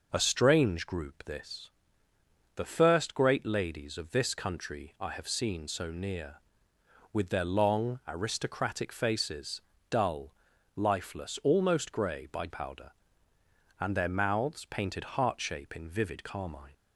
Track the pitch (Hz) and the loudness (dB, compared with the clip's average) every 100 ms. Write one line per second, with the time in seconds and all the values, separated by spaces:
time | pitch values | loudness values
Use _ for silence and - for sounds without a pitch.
0 | _ 92 - - 123 160 120 85 - 90 | _ 0 2 6 8 8 6 2 -2 -4
1 | 71 - - 73 - - - _ _ _ | -4 -10 -10 -8 -10 -16 -18 _ _ _
2 | _ _ _ _ _ - 90 - 165 170 | _ _ _ _ _ -8 -6 4 6 6
3 | - - 131 139 110 107 87 76 73 - | 2 2 4 4 2 0 0 -4 -10 -10
4 | 80 123 131 - 101 85 - 73 71 _ | -2 0 0 -2 -4 -4 -8 -10 -12 _
5 | 90 - - - 117 85 76 - 85 82 | -8 -8 -6 -2 -2 -2 -6 -6 -6 -4
6 | 98 90 73 - _ _ _ _ _ - | -4 -4 -8 -14 _ _ _ _ _ -20
7 | - 107 95 95 87 98 104 107 117 123 | -2 -2 2 0 2 4 4 4 0 -4
8 | - 82 110 - - - 123 - - - | -8 -6 -4 -4 -6 -2 -4 -4 -8 -2
9 | 120 110 - 73 69 - _ _ _ 120 | 0 0 -2 -6 -10 -12 _ _ _ 2
10 | 95 76 71 _ _ _ _ - 104 95 | 2 0 -10 _ _ _ _ 0 2 2
11 | - 76 73 - 139 185 185 165 - - | -2 -12 -10 0 4 4 4 2 0 -2
12 | 95 71 65 85 87 - 67 69 65 _ | 0 -2 -6 -6 -6 -6 -8 -10 -18 _
13 | _ _ _ _ _ _ _ _ 95 95 | _ _ _ _ _ _ _ _ -2 0
14 | 87 95 101 104 139 - - - 98 - | 0 2 2 2 0 -6 -8 -4 -4 -4
15 | - - 123 - - 76 71 - 82 92 | -6 0 0 0 -6 -6 -8 -12 -6 -2
16 | 101 69 - 104 90 71 71 71 _ | -2 -4 -8 -6 -6 -8 -16 _ _